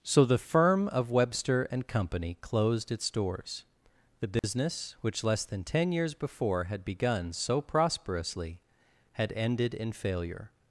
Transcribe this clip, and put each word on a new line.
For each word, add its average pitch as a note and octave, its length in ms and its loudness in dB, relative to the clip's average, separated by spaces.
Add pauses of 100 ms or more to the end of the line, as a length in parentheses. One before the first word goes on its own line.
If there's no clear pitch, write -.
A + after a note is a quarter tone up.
So - 220 6
the A#2+ 140 4
firm F#3+ 480 4
of B2 240 -2
Webster B2 580 2
and B2+ 180 -4
Company F2 540 -2
closed A2 500 0
its - 200 -4
doors. - 540 -4 (540)
The A2+ 80 -2
business A#2 760 -2
which A2 220 -2
less A2 220 2
than G2 180 -6
ten E3+ 280 0
years E3 240 -2
before G2 500 0
had F#2+ 180 -6
begun F#2+ 500 -2
so C3 280 0
prosperously F2+ 960 -2 (540)
had G#2+ 200 -2
ended A#2+ 420 0
in A2 160 -4
failure. F#2 600 -4 (180)